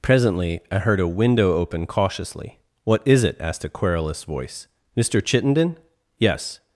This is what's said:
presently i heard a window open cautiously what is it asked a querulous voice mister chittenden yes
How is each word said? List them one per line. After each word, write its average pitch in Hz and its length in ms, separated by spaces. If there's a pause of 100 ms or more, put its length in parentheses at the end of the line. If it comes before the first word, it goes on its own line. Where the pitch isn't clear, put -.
presently 90 600 (100)
i 98 80
heard 98 200
a 90 80
window 104 460
open 82 320
cautiously - 720 (280)
what 110 200
is 131 180
it 90 160
asked 82 240
a 78 60
querulous 82 540
voice 65 420 (300)
mister - 260
chittenden 143 560 (400)
yes - 440 (140)